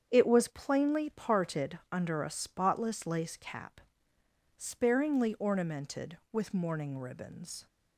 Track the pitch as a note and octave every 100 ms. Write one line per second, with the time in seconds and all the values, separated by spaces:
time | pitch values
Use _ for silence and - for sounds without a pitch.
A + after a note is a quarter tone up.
0 | _ B3 A#3 A#3+ A#3 - - C#4 C#4+ D4+
1 | D4+ - - G#3 E3+ D#3 C#3 E3+ _ F3+
2 | E3+ D#3+ D3 - - - F#3 - A3+ G#3+
3 | E3 E3 E3 - - A#2+ - - - _
4 | _ _ _ _ _ _ - - A#3+ B3
5 | D4+ C#4 A3+ G#3 G#3 G3 E3+ D3 C#3+ -
6 | - E3+ _ A3 G3+ F#3+ E3 D#3+ C#3+ C3+
7 | B2+ B2+ - - F3 - - _ _